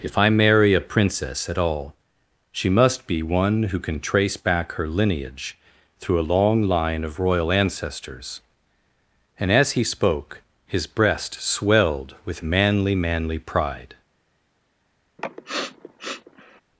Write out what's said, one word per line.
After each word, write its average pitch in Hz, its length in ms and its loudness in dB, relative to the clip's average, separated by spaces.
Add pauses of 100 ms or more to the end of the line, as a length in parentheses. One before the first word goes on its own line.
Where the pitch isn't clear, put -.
If 82 140 -4
I 101 120 4
marry 107 440 6
a 90 80 4
princess - 640 -2
at 87 120 -4
all, 76 360 -2 (560)
she - 180 -2
must 120 360 2
be 82 160 -4
one 92 420 0
who 95 160 -2
can 80 200 -6
trace 98 380 0
back 87 360 -2
her 80 140 -4
lineage 78 720 -4 (400)
through 87 200 0
a 80 120 -2
long 104 320 4
line 82 400 0
of 78 160 -8
royal 87 320 0
ancestors." 80 920 -4 (1000)
And 92 120 0
as 135 200 4
he 120 120 0
spoke, - 580 -2 (240)
his 90 220 -4
breast 98 480 0
swelled 87 800 0 (100)
with 87 180 -8
manly 98 520 2
manly 82 420 -2
pride. - 580 -4 (2750)